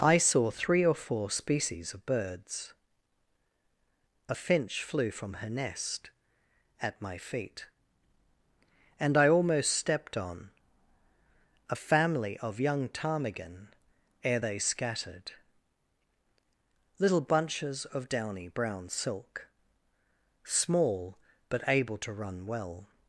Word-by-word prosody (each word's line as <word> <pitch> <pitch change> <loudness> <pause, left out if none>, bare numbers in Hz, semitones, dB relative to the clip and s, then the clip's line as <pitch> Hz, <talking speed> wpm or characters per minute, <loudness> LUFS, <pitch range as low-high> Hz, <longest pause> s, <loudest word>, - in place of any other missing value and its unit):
I 160 +3 +9
saw 120 -8 +6
three 175 +11 +3
or 165 -3 +6
four 105 -6 -4
species 105 - -1
of 100 0 -18
birds. 95 -9 -4 1.5
A - - -1
finch - - +1
flew - - -1
from 100 -1 -9
her 110 - -8
nest 125 -3 -4 0.7
at - - -4
my - - -9
feet; - - -8 1.3
and 145 -1 +2
I 145 -1 +9
almost 165 -3 +5
stepped - - 0
on 90 +3 -7 1.2
a - - -1
family 155 -10 +2
of 115 -2 -6
young 140 -2 +1
ptarmigan 105 - -5 0.5
ere 120 -2 +2
they 110 -4 -3
scattered, 100 -6 -2 1.7
little 190 -3 +5
bunches 155 -2 0
of 135 -3 -7
downy 105 -8 -4
brown 95 -2 -4
silk, - - -5 0.9
small 95 - +2 0.3
but 125 -1 -1
able 130 -6 +3
to 110 +1 -7
run 95 -3 -9
well. 100 -4 -7
120 Hz, 110 wpm, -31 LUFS, 100-145 Hz, 1.7 s, I